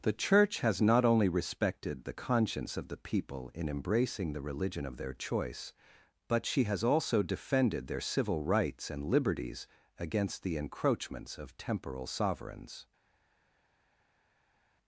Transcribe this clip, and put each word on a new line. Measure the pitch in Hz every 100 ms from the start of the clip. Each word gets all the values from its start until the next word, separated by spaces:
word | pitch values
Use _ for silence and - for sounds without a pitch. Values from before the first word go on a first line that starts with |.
The | 110
Church | - - 202 208 -
has | 117 92
not | 107 120
only | 120 117 98
respected | 85 - - 98 - 87 69
the | 62
conscience | - - 120 110 - 62 -
of | 73
the | -
people | - 101 - 67 64
in | 80 80
embracing | 71 73 110 127 - 85
the | 73
religion | 69 71 92 87
of | 69 64
their | 67
choice, | 65 - 113 67 - - _ - - _ _ _
but | 117 -
she | -
has | 107 98
also | 113 151 - 110
defended | 92 95 - 135 127 73 64
their | 67
civil | - - 104 82
rights | 73 107 80 - -
and | 73
liberties | 71 123 117 78 62 57 - _ _ -
against | 85 104 101 -
the | 95 78
encroachments | 73 - 143 120 - 64 53 -
of | 71 -
temporal | - 107 - 65 64
sovereigns. | - 101 87 55 50 - - - _ _ _ _ _ _ _ _ _ _ _ _ _ _ _ _ _ _ _